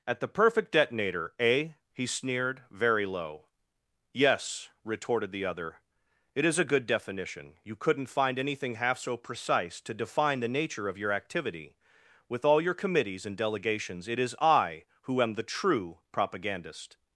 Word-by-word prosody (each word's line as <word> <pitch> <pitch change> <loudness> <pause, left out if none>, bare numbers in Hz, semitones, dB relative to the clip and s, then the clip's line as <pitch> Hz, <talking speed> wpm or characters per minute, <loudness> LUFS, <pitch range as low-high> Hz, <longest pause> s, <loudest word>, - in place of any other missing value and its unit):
"At 120 - -1
the - - -3
perfect 220 +1 +4
detonator, 115 - +2
eh?" 130 +7 +4 0.2
he 125 -1 -4
sneered, 130 +1 -2
very 105 0 +3
low. 85 -5 -8 0.7
"Yes," - - +3
retorted 110 -1 -2
the 100 0 -4
other. 80 -3 -6 0.5
"It 140 - 0
is 170 0 +4
a 180 - +4
good 140 -5 +2
definition. 90 -7 -4
You 110 +1 -11
couldn't 140 0 0
find 130 0 +1
anything 135 -2 -3
half 120 +3 +1
so 125 -1 -4
precise - - -2
to - - -8
define 150 -3 +1
the 120 +1 -2
nature 150 -9 -2
of 95 - -5
your 100 0 -1
activity 100 - -4 0.5
with 120 +3 -6
all 150 +1 +7
your 180 +3 +1
committees 110 - -1
and 100 -2 -8
delegations. 105 -4 -2
It 115 0 -3
is 125 -1 0
I 85 - +5 0.2
who 130 -1 0
am 110 -3 +2
the - - -5
true 85 -2 0
propagandist." - - -4
120 Hz, 160 wpm, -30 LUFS, 100-140 Hz, 0.7 s, all